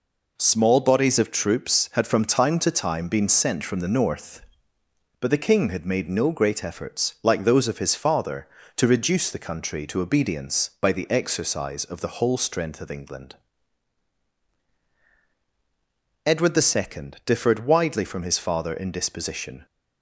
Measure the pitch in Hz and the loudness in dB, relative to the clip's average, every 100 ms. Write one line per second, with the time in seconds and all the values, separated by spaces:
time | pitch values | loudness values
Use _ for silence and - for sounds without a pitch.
0 | _ _ _ _ - 113 113 131 131 131 | _ _ _ _ 0 4 4 6 6 4
1 | 135 117 110 - 104 120 - - - - | 4 2 0 0 0 0 0 -2 0 -2
2 | 110 113 110 - 131 165 170 - 90 82 | 2 0 2 2 2 2 0 0 -2 -2
3 | 85 110 101 - 139 87 - 95 87 123 | 0 0 2 2 2 -2 -4 -4 0 0
4 | 101 73 - - - _ _ _ _ _ | 0 -2 -10 -18 -20 _ _ _ _ _
5 | _ _ 123 147 - 220 120 90 85 95 | _ _ -2 0 2 2 2 -2 -2 -2
6 | 80 95 143 160 104 104 87 - 71 - | 0 0 0 2 0 0 -8 -10 -10 -6
7 | - - 107 101 98 131 117 - 95 - | -6 0 2 4 4 4 2 -2 -2 0
8 | 147 151 87 69 - - - - 117 120 | 0 -2 -4 -8 -10 -20 -12 0 4 4
9 | 110 185 - - - 82 - 78 76 95 | 2 0 -2 -4 -8 -8 -6 -8 -6 -4
10 | 87 143 120 76 67 - - _ 98 92 | 0 0 0 -4 -4 -4 -4 _ 0 0
11 | - 123 - - 82 82 69 71 - 87 | 0 -2 -2 -4 -4 -4 -6 -6 -8 -8
12 | - - 120 127 - - 80 78 76 73 | -8 -2 -2 0 -2 -4 -6 -8 -10 -10
13 | 69 67 67 - _ _ _ _ _ _ | -10 -14 -14 -20 _ _ _ _ _ _
14 | _ _ _ _ _ _ _ _ _ _ | _ _ _ _ _ _ _ _ _ _
15 | _ _ _ _ _ _ _ _ _ _ | _ _ _ _ _ _ _ _ _ _
16 | _ _ - 156 170 165 - 110 92 - | _ _ 0 2 4 4 4 2 -2 -10
17 | 71 - - 117 123 107 120 165 165 110 | -14 -10 0 2 4 2 4 2 4 -2
18 | 92 95 87 - - 82 80 80 95 87 | -4 -4 -4 -2 0 -2 -2 -6 -6 -4
19 | - - 80 80 - 65 - _ _ _ | -6 -6 -8 -8 -10 -14 -20 _ _ _